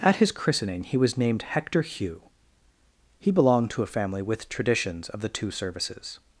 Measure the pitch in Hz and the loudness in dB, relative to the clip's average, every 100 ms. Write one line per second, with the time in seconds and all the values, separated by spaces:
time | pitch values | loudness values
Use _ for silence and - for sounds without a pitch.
0 | 185 196 214 - - 139 101 90 92 131 | 4 4 2 2 -2 0 -2 -4 -2 2
1 | 123 127 120 110 - 156 - 170 156 - | 2 4 0 0 -2 -4 0 -2 -2 -4
2 | 95 80 _ _ _ _ _ _ _ _ | -6 -6 _ _ _ _ _ _ _ _
3 | _ _ 202 190 131 123 117 - 104 113 | _ _ 2 6 6 6 2 -2 -2 -2
4 | 101 95 98 110 - - 117 117 95 85 | -2 -4 -4 -4 -6 -4 0 0 0 -6
5 | 85 107 107 - 104 - 95 92 - - | -10 -8 -8 -4 -6 -4 -8 -6 -8 -10
6 | - - _ _ | -16 -18 _ _